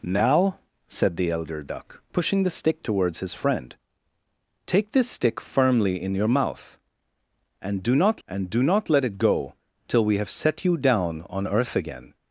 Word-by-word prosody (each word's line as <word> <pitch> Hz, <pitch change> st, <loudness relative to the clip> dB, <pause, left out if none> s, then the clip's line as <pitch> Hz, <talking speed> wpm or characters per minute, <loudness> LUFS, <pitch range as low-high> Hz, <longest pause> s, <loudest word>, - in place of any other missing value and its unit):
'Now,' 130 Hz, -, +2 dB, 0.3 s
said -, -, 0 dB
the 90 Hz, 0 st, -1 dB
elder 80 Hz, -2 st, -4 dB
duck, 70 Hz, -, -11 dB
pushing 185 Hz, +3 st, +1 dB
the 185 Hz, -, +2 dB
stick 160 Hz, -1 st, -1 dB
towards 95 Hz, -, -1 dB
his 95 Hz, -2 st, -3 dB
friend, -, -, -2 dB, 0.9 s
'take 205 Hz, +3 st, +1 dB
this 255 Hz, -2 st, +3 dB
stick 120 Hz, -2 st, 0 dB
firmly 115 Hz, -9 st, +2 dB
in 95 Hz, +1 st, -4 dB
your 105 Hz, +3 st, 0 dB
mouth, 135 Hz, +3 st, -1 dB, 0.8 s
and 95 Hz, 0 st, -4 dB
do 120 Hz, +5 st, +2 dB
not 210 Hz, +8 st, +3 dB
and 95 Hz, 0 st, -5 dB
do 120 Hz, +7 st, +1 dB
not 190 Hz, +6 st, +2 dB
let 140 Hz, -4 st, +4 dB
it 100 Hz, -6 st, -4 dB
go -, -, +1 dB, 0.3 s
till 115 Hz, -3 st, +2 dB
we 105 Hz, -1 st, +2 dB
have 105 Hz, 0 st, -3 dB
set 155 Hz, +4 st, 0 dB
you 175 Hz, -2 st, +2 dB
down 90 Hz, -, +1 dB
on 95 Hz, +2 st, -4 dB
earth 115 Hz, +4 st, 0 dB
again.' 60 Hz, -1 st, -6 dB
115 Hz, 175 wpm, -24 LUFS, 95-155 Hz, 0.9 s, let